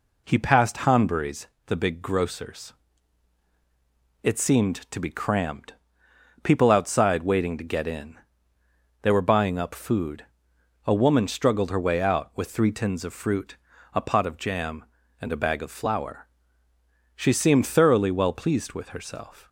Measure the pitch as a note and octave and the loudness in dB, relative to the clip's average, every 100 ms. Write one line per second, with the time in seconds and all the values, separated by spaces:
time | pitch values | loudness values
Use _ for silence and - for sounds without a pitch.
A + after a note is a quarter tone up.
0 | _ _ - - - C3 A#2 - C#3 B2+ | _ _ -2 -2 4 4 2 0 2 4
1 | G2 E2 D2 C#2+ - _ _ E2+ F#2 E2+ | 2 -2 -4 -10 -18 _ _ -2 -2 -4
2 | F2+ F#2+ F2 - - - - _ _ _ | -4 -2 -2 -4 -14 -16 -20 _ _ _
3 | _ _ _ _ _ _ _ _ _ _ | _ _ _ _ _ _ _ _ _ _
4 | _ _ C3 A2+ - C3+ G2+ E2+ - - | _ _ -2 -2 2 4 2 -2 -8 -8
5 | E2+ - - G#2 D#2+ C#2+ - - _ _ | -8 -4 0 0 0 -8 -16 -20 _ _
6 | _ _ _ _ - D3 A#2+ G#2 - - | _ _ _ _ 0 4 6 6 4 2
7 | G#2 E2+ F2+ F#2+ F2 D#2+ E2 E2 D#2 D#2+ | 2 2 2 0 0 -6 -4 -4 -4 -8
8 | D2+ - _ _ _ _ _ _ _ _ | -12 -20 _ _ _ _ _ _ _ _
9 | G#2+ G2+ F#2 G#2+ G2+ F2+ F2 - - A2 | 0 2 4 4 2 -2 -6 -10 -2 -2
10 | D#2+ D2 - _ _ _ _ _ - G#2 | -2 -10 -18 _ _ _ _ _ -2 2
11 | C3+ C#3+ G2 - C3 G#2 F#2 G2 F2 E2+ | 4 2 0 0 0 0 -2 -2 0 0
12 | F#2+ E2+ - - F2+ - A2 G#2+ G#2 F#2 | 0 -2 -4 -8 -6 0 0 0 -6 -4
13 | F2 - A2 G2 - - _ _ - - | -8 -8 -4 -4 -6 -20 _ _ -6 -6
14 | - G#2+ F2+ D#2+ G#2 F#2+ D#2+ D#2+ - _ | 0 0 0 -6 -6 -4 -6 -8 -16 _
15 | _ _ E2 D#2 D#2+ D#2 D#2+ - A2+ G#2 | _ _ -8 -4 -2 -2 -6 -6 -4 -4
16 | C#2 - - _ _ _ _ _ _ _ | -6 -14 -20 _ _ _ _ _ _ _
17 | _ - - B2 D#3+ C#3 - - D#3+ A2+ | _ -2 0 2 4 4 4 4 4 4
18 | G2 F#2 F#2 - - A#2 - - - F2 | 2 0 -2 -2 -2 -2 -4 -12 -12 -14
19 | - - - - _ | -14 -14 -16 -20 _